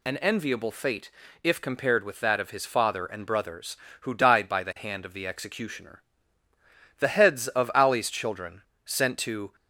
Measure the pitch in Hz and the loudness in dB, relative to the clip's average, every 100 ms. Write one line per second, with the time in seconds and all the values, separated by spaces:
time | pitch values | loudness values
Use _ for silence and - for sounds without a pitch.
0 | 131 143 185 214 151 120 110 - 139 104 | -6 -2 0 0 0 -2 -4 -4 -4 -4
1 | - - - - 165 170 139 127 131 117 | -10 -20 -20 -4 0 0 -4 -2 2 0
2 | 101 - 113 104 98 101 - 123 113 95 | 0 -2 0 0 -2 -8 -2 2 2 0
3 | 90 107 101 110 101 85 - - - - | -8 -10 -2 -2 -2 -12 -14 -16 -18 -12
4 | - 120 127 117 98 95 92 - 107 98 | -10 4 6 6 4 -4 -4 -10 -10 -10
5 | 92 95 92 92 104 - 113 - - - | -10 -8 -8 -8 -12 -10 -10 -10 -16 -20
6 | _ _ _ _ _ _ _ _ - _ | _ _ _ _ _ _ _ _ -20 _
7 | 139 196 202 131 123 127 123 131 135 123 | 0 6 6 6 -2 0 2 6 6 4
8 | 104 - 117 95 87 90 _ _ - - | -2 -4 -6 -6 -10 -12 _ _ -8 0
9 | 131 127 - 107 101 _ | 0 0 -4 -4 -8 _